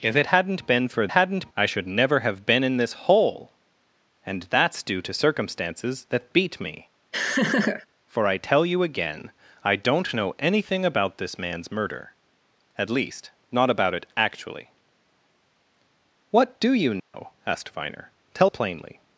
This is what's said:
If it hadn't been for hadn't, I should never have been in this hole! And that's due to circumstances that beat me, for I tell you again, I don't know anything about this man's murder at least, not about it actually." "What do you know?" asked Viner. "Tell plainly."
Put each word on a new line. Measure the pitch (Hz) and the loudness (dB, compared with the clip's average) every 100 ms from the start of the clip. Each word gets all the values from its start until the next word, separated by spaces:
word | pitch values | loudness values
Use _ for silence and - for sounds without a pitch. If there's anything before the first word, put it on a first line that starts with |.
If | 117 | 2
it | 131 143 | 2 4
hadn't | 185 190 190 | 2 2 -4
been | - 123 123 | 0 2 2
for | - 101 | 0 2
hadn't, | 185 185 190 - - | 2 2 0 -4 0
I | |
should | 104 104 90 | 0 0 -2
never | 101 131 143 | 0 2 2
have | 113 98 | 0 -2
been | 101 120 | 2 2
in | 131 127 | 2 0
this | 120 | -2
hole! | - - 202 156 - - _ _ _ _ _ _ _ | -2 4 4 4 0 -16 _ _ _ _ _ _ _
And | - 95 90 | -8 -8 0
that's | 123 170 - | 2 2 -2
due | - 95 | -4 -4
to | - | -4
circumstances | 92 151 147 101 - 85 85 127 131 - | 0 0 0 -6 -6 -8 -4 -6 -6 -4
that | 123 - | -6 0
beat | 175 190 - | 0 0 -6
me, | 92 78 _ _ _ - - - 247 262 202 - - _ _ | -10 -10 _ _ _ -6 -2 0 0 2 0 -4 -12 _ _
for | 117 101 | 0 0
I | 95 | 0
tell | - 143 175 | 2 4 4
you | 180 | 0
again, | 175 131 82 76 - _ - _ | -2 -2 -6 -6 -14 _ -20 _
I | 104 101 | 0 2
don't | 120 156 190 | 2 0 0
know | 120 98 - | -2 -4 -2
anything | 156 208 - 185 180 | 0 0 0 -2 0
about | 117 98 - | 0 -2 -4
this | 92 - | -8 -6
man's | 90 85 85 | -6 -6 -8
murder | 107 101 64 - _ _ _ _ _ _ - | -6 -6 -8 -14 _ _ _ _ _ _ -8
at | 101 | -2
least, | 127 - - - _ _ | -2 -4 -10 -20 _ _
not | 123 127 | 2 2
about | 110 95 | 2 0
it | 87 - - | 0 -6 -2
actually." | 110 - - - - _ _ _ _ _ _ _ _ _ _ _ _ _ _ _ _ | -2 -2 -14 -14 -16 _ _ _ _ _ _ _ _ _ _ _ _ _ _ _ _
"What | 214 262 - | 2 2 2
do | 226 | 2
you | 262 143 | 2 2
know?" | 98 _ - - _ - | -2 _ -18 -18 _ -6
asked | 85 - | -4 -6
Viner. | - 73 - - _ _ | -8 -8 -10 -20 _ _
"Tell | - 190 | 2 2
plainly." | - 104 82 - - _ | 4 -4 -4 -14 -20 _